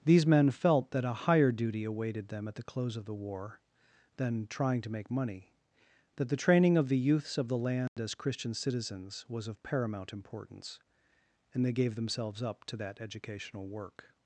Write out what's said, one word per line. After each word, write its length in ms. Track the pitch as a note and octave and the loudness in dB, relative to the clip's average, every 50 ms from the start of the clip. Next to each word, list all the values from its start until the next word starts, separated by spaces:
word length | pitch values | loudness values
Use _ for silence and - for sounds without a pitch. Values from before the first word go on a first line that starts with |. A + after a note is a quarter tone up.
| _ | _
These 220 | D3+ E3+ F3 D3+ | 8 6 8 8
men 240 | D#3+ D#3 D3 C#3+ C#3 | 8 6 8 6 6
felt 420 | B2 - - F3 D#3+ C3+ B2+ _ | 4 2 2 4 4 4 2 _
that 140 | - C3+ B2 | -4 -2 -2
a 240 | B2 A#2 - - - | -2 -4 -2 2 4
higher 220 | - D#3+ C#3+ B2+ | 6 6 6 4
duty 320 | A#2 G#2+ A#2 A2+ G#2+ A2 G#2+ | 4 2 -2 -2 -2 -2 -4
awaited 460 | A2 G#2+ A2 A2+ A2+ G#2 A2 G2+ G#2 | -4 -4 -4 -4 -4 -4 -6 -8 -6
them 180 | G#2+ G#2 G#2 | -8 -6 -6
at 80 | G#2+ G#2 | -8 -8
the 80 | - B2 | -10 -14
close 340 | - - C3 B2 B2 A2 | -8 -6 -4 -4 -4 -4
of 80 | A2+ G2+ | -6 -8
the 80 | G#2+ G#2+ | -8 -8
war, 460 | G2+ G2+ G2+ G2 F#2+ G2 A2 - _ _ _ _ _ _ _ _ _ _ _ _ | -8 -6 -8 -8 -8 -10 -12 -14 _ _ _ _ _ _ _ _ _ _ _ _
than 300 | - C3 A#2+ A#2 A2+ G#2+ | -4 -2 -2 -2 -2 -4
trying 340 | G#2 - - C#3 C3 B2+ A#2+ | -6 -2 0 2 2 2 0
to 80 | - G#2+ | -2 -4
make 220 | A2 G#2+ G2+ - | -6 -8 -6 -4
money, 420 | A#2+ C3 C3 A2+ F#2+ F#2 F#2+ _ _ _ _ _ _ _ _ _ _ _ _ _ _ | -4 -4 -2 -4 -6 -10 -14 _ _ _ _ _ _ _ _ _ _ _ _ _ _
that 140 | - C3+ A#2+ | -6 -2 -2
the 60 | D3 | -2
training 400 | C3 - - F3+ F3 F3+ F3 E3+ | 0 4 6 8 8 8 8 6
of 140 | E3 C#3+ C3 | 6 4 4
the 80 | C3+ | 2
youths 400 | C3 B2+ C#3 D3+ D#3 - - - | 2 4 4 4 2 2 -2 -4
of 100 | D3+ C3 | -4 -2
the 100 | A#2 C3 | -2 -2
land 440 | A#2+ A#2 B2+ B2+ B2+ B2+ B2+ _ - | 0 0 0 0 0 -2 -2 _ -6
as 140 | A2+ G#2 - | -6 -6 -6
Christian 380 | - - C#3 B2 - - A#2+ A2 | -4 -4 -4 -4 -2 -6 -6 -6
citizens 720 | - - C#3+ B2 B2 A2 - G#2 F#2+ F#2 G2 G2 - - - | -2 -2 -2 -2 -2 -4 -6 -10 -10 -12 -12 -14 -16 -12 -8
was 180 | A#2 A2+ G#2 | -8 -6 -6
of 140 | A2+ G#2+ _ - | -8 -10 _ -6
paramount 480 | - D3+ C3 A#2+ A2 G#2 G2 F#2+ - | -4 -2 0 0 -2 -4 -6 -8 -10
importance, 680 | - G#2 - - - G#2+ G2 - G2+ G2 F#2+ - - - _ _ _ _ _ _ _ _ _ _ _ _ _ _ _ | -12 -12 -12 -12 -12 -14 -12 -14 -16 -16 -14 -16 -16 -18 _ _ _ _ _ _ _ _ _ _ _ _ _ _ _
and 100 | C3 B2+ | 0 0
they 80 | B2+ | 0
gave 240 | A#2 B2 B2+ A#2+ G#2+ | 2 2 0 0 0
themselves 460 | A2+ A2+ A2 - - A2+ G#2+ G2+ G#2 | -2 -4 -4 -4 -4 -6 -6 -6 -6
up 240 | B2 A2+ G#2 _ - | -6 -6 -6 _ -12
to 120 | - - | -12 -8
that 220 | G#2+ G#2+ G2 G2+ - | -8 -8 -8 -8 -10
educational 680 | A2+ A2 G2 A2 - - G#2 F#2+ - - - G2+ F#2+ | -12 -12 -12 -12 -10 -10 -10 -10 -10 -12 -12 -12 -10
work. 480 | G2 G2+ G#2+ G2+ F2 _ - - _ _ _ _ | -10 -10 -10 -12 -12 _ -20 -20 _ _ _ _